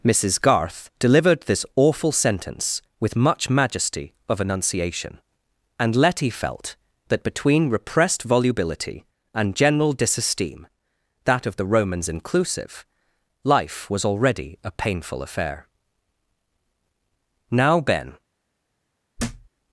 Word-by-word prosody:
(Missus 105 -5 +3
Garth - - +2
delivered 160 +6 +5
this 100 - 0
awful 155 +3 +4
sentence 100 - 0 0.2
with 110 - -2
much 130 +1 +2
majesty 130 - 0
of - - -1
enunciation, 95 -3 -3 0.6
and 115 -1 +1
Letty 145 -2 +3
felt - - -7 0.3
that - - 0
between 150 +1 +2
repressed 160 - +1
volubility 120 - -1 0.3
and 105 -3 -1
general 150 +4 +4
disesteem, 120 -3 -1 0.6
that 125 -1 +2
of 115 -5 -4
the 100 - -4
Romans 95 -5 0
inclusive, 175 - -3 0.6
life - - 0
was 100 -1 -1
already 110 +5 0
a - - -8
painful 90 -8 -5
affair.) - - -7 1.8
"Now, 140 +8 +5
Ben." 65 - -2
120 Hz, 105 wpm, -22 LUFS, 100-145 Hz, 1.8 s, delivered